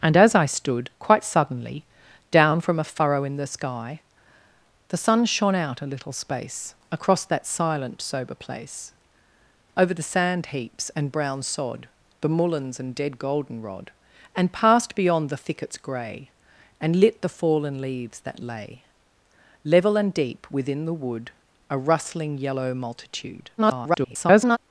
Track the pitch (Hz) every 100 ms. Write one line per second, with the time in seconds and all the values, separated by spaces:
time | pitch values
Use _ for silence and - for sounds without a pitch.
0 | 160 160 220 196 143 - - 120 131 _
1 | - 214 - 170 143 123 117 135 _ _
2 | - - _ 165 156 160 170 165 151 -
3 | 151 143 139 143 139 - 131 120 113 151
4 | _ _ _ _ _ _ _ _ _ 180
5 | - 226 240 - 202 190 151 - 143 135
6 | - - - 131 123 - - - _ 135
7 | - 185 - 147 - - 165 151 127 -
8 | - 135 123 135 - 127 120 - - _
9 | _ _ _ _ _ _ _ - 180 170
10 | - 185 180 180 - 143 117 - - 156
11 | 143 156 143 135 131 - 131 120 - _
12 | _ _ 156 165 170 156 131 123 131 123
13 | 147 127 135 147 139 117 110 95 - _
14 | _ _ - - 180 - 220 233 - -
15 | 180 165 151 139 - 160 - - - 127
16 | 113 107 135 _ _ _ _ _ 156 175
17 | 202 - 180 - 165 156 147 139 135 127
18 | 117 - 131 - 120 113 101 123 _ _
19 | _ _ _ _ _ _ 151 175 196 208
20 | 202 170 131 - - 139 131 139 160 165
21 | 127 113 120 _ _ _ _ 139 131 160
22 | - 170 156 139 135 131 131 127 120 120
23 | - - - - - - 214 127 120 170
24 | 131 117 175 202 247 233 _